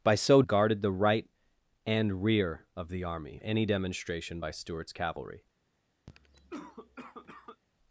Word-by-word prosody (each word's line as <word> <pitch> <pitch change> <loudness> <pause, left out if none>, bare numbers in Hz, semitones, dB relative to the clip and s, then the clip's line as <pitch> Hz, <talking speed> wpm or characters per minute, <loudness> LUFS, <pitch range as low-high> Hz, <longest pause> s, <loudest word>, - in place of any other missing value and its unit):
By 110 -1 +6
so 135 +7 +8
guarded 110 -3 +3
the 105 -2 +1
right 105 +3 +2 0.6
and 110 -4 0
rear 105 -7 +1
of 90 -2 -10
the 90 0 -7
army 85 -3 -9
any 110 0 0
demonstration 90 -4 -4
by 75 -1 -7
Stuart's 80 -2 -9
cavalry. - - -7
100 Hz, 115 wpm, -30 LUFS, 90-110 Hz, 0.6 s, so